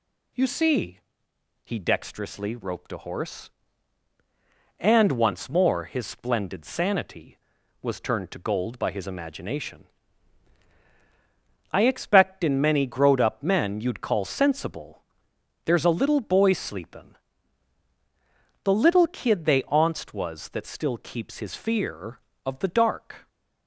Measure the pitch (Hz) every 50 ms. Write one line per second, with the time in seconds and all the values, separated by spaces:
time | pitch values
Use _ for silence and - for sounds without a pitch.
0 | _ _ _ _ _ _ _ - 262 254 - - 320 320 311 240 101 90 90 _
1 | _ _ _ _ _ _ _ _ _ _ _ _ _ _ 123 110 85 - 104 -
2 | - - - - 104 - - - 101 104 117 117 98 95 90 87 _ _ 92 82
3 | - 90 87 107 160 - - - - - _ _ _ _ _ _ _ _ _ _
4 | _ _ _ _ _ _ _ _ _ _ _ _ _ _ _ _ - 202 233 226
5 | 214 180 139 117 113 104 92 - - - 135 175 190 151 95 85 82 - - 127
6 | 117 - - _ - 123 123 110 101 87 95 85 - - - - 170 196 208 160
7 | 104 - - 82 80 131 - _ _ _ _ _ _ _ _ _ - 123 110 -
8 | - - 120 104 95 - - 95 - 113 104 95 90 110 117 - 110 95 87 98
9 | 87 98 92 90 85 82 78 - 87 98 131 151 - - - 78 - _ _ _
10 | _ _ _ _ _ _ _ _ _ _ _ _ _ _ _ _ _ _ _ _
11 | _ _ _ _ _ _ _ _ _ _ _ _ _ _ - 180 220 254 262 -
12 | - - - 190 185 - - _ 175 151 139 135 143 151 156 143 139 127 - 127
13 | 143 143 139 123 120 110 - _ - 170 196 170 113 98 101 107 113 127 113 -
14 | - - 123 107 98 - - - 277 285 262 - - - - 85 76 76 78 _
15 | _ _ _ _ _ _ _ _ _ _ _ _ _ - 170 160 123 175 165 180
16 | - - 294 285 208 _ 185 190 202 190 190 - - - 107 98 85 _ - 85
17 | 78 113 - _ _ _ _ _ _ _ _ _ _ _ _ _ _ _ _ _
18 | _ _ _ _ _ _ _ _ _ _ _ _ _ 196 190 214 240 330 349 359
19 | 349 339 - - - 247 214 175 156 156 143 135 - - 147 151 160 165 160 -
20 | - - - 104 90 85 82 80 - - - 113 - - - - - 139 123 -
21 | - - - 123 107 - - - 110 95 - - - 226 233 220 160 90 80 78
22 | 87 110 123 _ _ _ _ _ _ 131 131 - - 185 _ 226 226 220 - 80
23 | _ _ - - - _ _ _ _ _ _ _ _